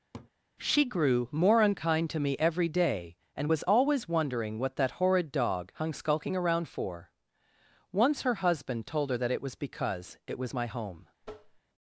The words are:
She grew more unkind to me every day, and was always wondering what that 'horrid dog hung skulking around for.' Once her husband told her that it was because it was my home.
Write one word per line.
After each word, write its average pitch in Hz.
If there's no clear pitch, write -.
She -
grew 139
more 196
unkind 165
to 160
me 143
every 170
day, 127
and 147
was 156
always 262
wondering 123
what 131
that 135
'horrid 180
dog 98
hung 160
skulking 151
around 170
for.' 92
Once 254
her 247
husband 147
told 147
her 123
that 123
it 123
was 135
because 104
it -
was 127
my 120
home. 104